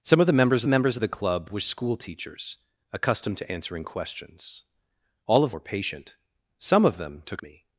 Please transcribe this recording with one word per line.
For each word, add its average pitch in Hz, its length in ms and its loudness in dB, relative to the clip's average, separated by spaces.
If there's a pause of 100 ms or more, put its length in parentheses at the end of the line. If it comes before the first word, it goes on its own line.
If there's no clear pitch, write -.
Some 160 160 4
of 175 80 6
the 170 60 4
members 127 340 4
members 131 280 2
of 113 60 -6
the 107 80 0
club 90 420 -2
were 101 100 -4
school 120 340 -2
teachers, - 600 -12 (340)
accustomed 104 480 -2
to - 140 -8
answering 85 320 -6
questions. - 760 -10 (640)
All 143 180 6
of 123 80 -4
were 80 100 -8
patient; - 560 -8 (420)
some 202 280 4
of 101 100 4
them 78 300 -10
took - 160 -10
me. 76 240 -20 (140)